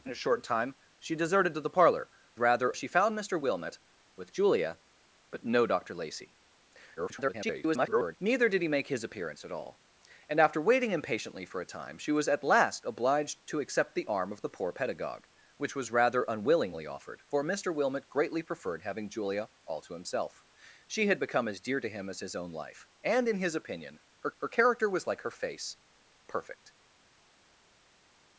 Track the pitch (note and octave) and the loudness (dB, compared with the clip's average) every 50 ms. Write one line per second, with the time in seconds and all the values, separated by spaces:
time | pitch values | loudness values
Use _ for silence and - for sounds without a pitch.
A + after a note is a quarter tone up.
0 | _ C3+ B2 - - C#3+ B2 A2+ - - B2 A2+ A#2+ C3+ C3+ _ _ _ _ _ | _ -10 -10 -2 2 2 2 2 2 0 0 2 2 -2 -4 _ _ _ _ _
1 | - - E3 D#3 E3 D#3 F#3 G3 F#3 F3+ C#3+ D#3 C#3+ D3+ - F#3 E3+ D3 G2+ D2+ | -6 -6 -2 0 0 2 4 4 4 2 0 -2 -4 0 6 8 8 8 8 4
2 | - - - _ _ _ _ A2+ A#2 A#2+ B2 A#2 B2 B2 - - - B2 - F3 | -2 -8 -14 _ _ _ _ 2 4 4 6 6 4 0 0 -2 -8 2 4 4
3 | G3 A3+ G#3+ G#3+ G3+ - F#3+ E3 C#3 B2+ G2+ F2 E2 E2+ - - _ _ _ _ | 4 4 2 -2 -4 -2 -4 0 0 0 0 0 -4 -8 -10 -12 _ _ _ _
4 | _ _ _ - F2+ - - - - G3+ C#3+ G2+ D#2+ D#2 E2+ - _ _ _ _ | _ _ _ -16 -16 -8 0 2 4 4 4 4 2 0 -4 -10 _ _ _ _
5 | _ _ _ _ _ _ - - - A#2 A#2 A#2+ A#2 G2 G2 F2+ - - G2+ E2+ | _ _ _ _ _ _ -14 -8 -2 2 4 4 6 6 4 0 0 -4 -8 -8
6 | E2 D2+ - - - - _ _ _ _ _ _ _ _ _ - - - - - | -8 -8 -8 -12 -14 -16 _ _ _ _ _ _ _ _ _ -20 -20 -16 -8 -6
7 | F2 F#2+ - - C#3 C3+ - A2 G2 - D#3 C3+ C#3+ D#3+ D#3+ - C#3 C#3 - - | -6 -6 -4 -4 -4 -4 -2 -2 -4 -4 -4 -2 0 0 2 2 2 2 2 0
8 | F#3 E3+ E3 _ F3+ G#3+ B3+ B3 A#3+ A3 G3 F#3 E3+ D#3 D3 C#3 C3+ - C#3 A#2 | 0 0 -4 _ 0 2 4 4 4 2 4 2 2 2 0 0 0 -2 -4 -4
9 | A2 G#2+ - G#2+ F2 D#2 D2 - - E2+ F2+ D#2 C2 - - _ _ _ _ _ | -4 -6 -6 -6 -6 -6 -8 -10 -10 -8 -8 -8 -8 -10 -16 _ _ _ _ _
10 | _ - - - - - D3+ D#3 D#3 D3+ - D#3 D3+ G3 B3+ C4 B3 A3 F#3+ D#3 | _ -20 -20 -20 -8 -2 4 4 4 4 4 0 2 4 4 4 2 0 -2 -2
11 | C#3 - B2 G#2+ - - - F#2+ F#2 - - F#2 E2+ - - F2+ C#2 B1+ D#2 E2+ | -2 -2 -4 -4 -4 -8 -10 -12 -12 -8 -8 -8 -8 -8 -10 -12 -12 -12 -12 -8
12 | - - D3 D3+ D3 - C#3+ C#3+ - D3 G3 A#3 F3 G#2+ - - - - A2+ A2 | -2 0 2 2 2 2 0 0 4 4 6 6 6 4 0 -6 -8 -8 -4 0
13 | A2+ B2+ C#3+ D3+ D3+ C#3 - _ _ - - D3+ C3 - - E3 D3 - _ F#3+ | 2 2 2 2 0 -2 -8 _ _ -6 -4 -4 -4 0 0 0 0 0 _ -6
14 | - - G#2+ F#2+ F2+ G2 G#2 - - D3 - - G2 F2 - - C3+ A#2+ F#2+ D#2+ | -2 -2 -2 -2 -2 -4 -6 -8 -8 -10 -6 -4 -4 -4 -2 -2 -4 -4 -2 -4
15 | E2+ C#2 A#1+ G#1+ - _ _ _ _ _ _ _ C#3+ C3+ - C#3 B2 G#2 A2 A#2+ | -6 -8 -8 -12 -16 _ _ _ _ _ _ _ -8 -6 -4 -6 -6 0 4 4
16 | A#2+ A#2+ A#2 B2 A2 - A2+ A2 G2+ B2+ E3 E3+ A#2+ F2+ D#2+ E2 D#2 D2 C#2 C#2 | 4 6 4 2 0 0 -4 -2 2 2 4 4 2 -2 -4 -8 -8 -8 -10 -12
17 | - - - - _ _ - C#3+ C#3+ D#3+ G3 G3 - F#3+ E3 D3 C#3 C3+ C3+ C#3 | -12 -14 -16 -16 _ _ -2 -2 -2 -2 -4 -4 -4 -4 -2 0 0 0 -2 -4
18 | - _ - C#3 E3 D3+ D#3 E3 D#3+ - E3+ - - F#2+ E2+ E2 G2 G#2 F#2+ A2 | -8 _ 0 0 2 2 0 -6 -4 -6 -10 -6 -4 -6 -6 -4 -6 -6 -6 -6
19 | G#2+ G2+ - A2+ G#2 G2 G2 G2+ A2 - _ _ _ - D#2+ D2+ - - F2 E2+ | -6 -6 -4 -4 -2 -2 -2 -2 -4 -6 _ _ _ -8 -8 -8 -6 -10 -12 -10
20 | F#2 - - A#2 F2 D2 - - _ _ _ - - - - - _ _ - A3 | -8 -4 -4 -4 -4 -4 -8 -18 _ _ _ -20 -20 -20 -20 -20 _ _ -2 0
21 | G#3+ G3+ F#3 C#3 C#3 - - C3+ A#2 A2 G2+ F#2 - B2+ C3 C#3 B2+ G#2+ G#2 G2+ | 2 2 2 2 0 0 0 0 0 0 -6 -6 -4 -2 -2 -2 -2 -4 -6 -6
22 | G2 G2 F#2 - - F#2 - F#2+ F2 F2+ D#2+ D#2 D2 B1+ - - - _ _ _ | -8 -8 -8 -8 -10 -8 -8 -8 -8 -8 -8 -10 -10 -12 -14 -20 -20 _ _ _
23 | - E3 A3 B3+ B3 A#3 G#3+ F#3+ F#3+ F3 D3+ D#3+ - - G2 E2 D2+ C#2 D2+ - | -2 0 0 2 2 0 0 0 -2 -2 -2 -2 -4 -4 -10 -8 -10 -14 -16 -18
24 | _ _ _ _ - D3+ - _ - C#3 - - A#3 B3 A#3 - A3 G#3 F#3+ E3 | _ _ _ _ -6 -6 -6 _ -8 -2 2 4 4 4 4 2 0 0 0 0
25 | - A#2+ G2+ - - A#2+ - - - E2+ D2 D#2 - - - _ _ _ _ _ | 0 -2 -4 -2 -4 -8 -6 -4 -6 -6 -6 -8 -10 -12 -12 _ _ _ _ _
26 | _ _ _ _ _ - - F#2 - - - _ _ - _ _ _ _ _ _ | _ _ _ _ _ -6 -6 -6 -6 -6 -18 _ _ -20 _ _ _ _ _ _
27 | _ _ _ _ _ _ _ _ _ _ _ _ _ _ _ _ _ _ _ _ | _ _ _ _ _ _ _ _ _ _ _ _ _ _ _ _ _ _ _ _
28 | _ _ _ _ _ _ _ | _ _ _ _ _ _ _